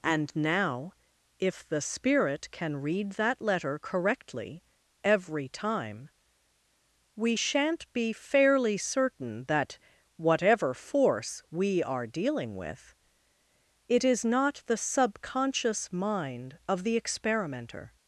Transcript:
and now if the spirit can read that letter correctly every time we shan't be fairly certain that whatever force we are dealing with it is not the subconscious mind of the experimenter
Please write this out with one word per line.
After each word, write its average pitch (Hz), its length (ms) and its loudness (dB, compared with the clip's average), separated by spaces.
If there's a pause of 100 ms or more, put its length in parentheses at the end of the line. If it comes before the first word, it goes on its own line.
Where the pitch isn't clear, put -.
and 156 320 2
now 160 580 0 (460)
if - 280 -4
the 151 140 -2
spirit 214 680 0
can 151 260 -6
read 185 360 -4
that 220 280 -2
letter 170 380 0
correctly 170 840 -4 (400)
every 180 440 2
time 135 640 -6 (1040)
we 233 200 2
shan't 294 600 0
be 226 200 -2
fairly 269 640 4
certain 131 680 -2
that 151 340 0 (380)
whatever 165 560 4
force - 760 0
we 185 320 0
are 123 240 -4
dealing 160 480 -2
with 90 400 -10 (920)
it 240 180 4
is 254 180 4
not 254 440 0
the 226 100 0
subconscious - 1120 -2
mind 151 760 -4
of 185 160 -2
the 226 120 0
experimenter 170 1000 -4 (160)